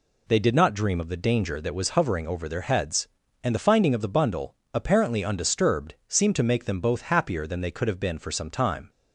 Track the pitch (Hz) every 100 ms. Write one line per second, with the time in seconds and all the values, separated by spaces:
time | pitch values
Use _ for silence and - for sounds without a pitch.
0 | _ _ _ 110 113 127 175 101 104 87
1 | 82 87 113 117 87 76 82 82 92 -
2 | 147 87 80 87 78 82 90 123 76 -
3 | - _ _ _ 123 110 - 220 175 120
4 | 104 117 139 85 67 _ _ 123 - 208
5 | 185 113 95 98 82 - 180 80 76 -
6 | _ - 208 190 120 123 - 98 117 120
7 | - 170 - 82 80 90 90 - 117 92
8 | 95 80 - - 80 - 117 67 - _
9 | _